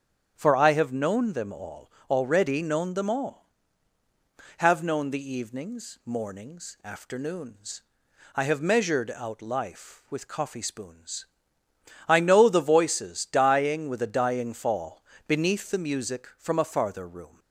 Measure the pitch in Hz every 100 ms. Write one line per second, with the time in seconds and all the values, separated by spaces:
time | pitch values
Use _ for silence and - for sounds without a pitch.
0 | _ _ _ _ 156 131 151 151 143 131
1 | 147 226 233 143 104 87 87 76 - _
2 | _ 131 127 170 170 139 165 151 180 180
3 | 202 254 262 - _ _ _ _ _ _
4 | _ _ _ _ - - 170 170 165 151
5 | 143 139 135 127 110 127 175 240 - -
6 | - 120 104 98 117 175 - - 104 104
7 | - 127 147 180 131 101 - - _ _
8 | _ _ - - 135 147 165 233 180 147
9 | 110 113 117 110 110 131 104 - - -
10 | _ 139 - - 147 120 - - 92 82
11 | 85 - - _ _ _ _ _ - -
12 | - 165 170 196 233 175 143 160 165 -
13 | 95 85 - 139 135 139 143 156 151 120
14 | 117 123 123 123 117 110 123 101 82 -
15 | _ - - 151 170 202 - 196 156 139
16 | 120 127 - _ - 160 151 147 107 95
17 | 90 87 85 _ _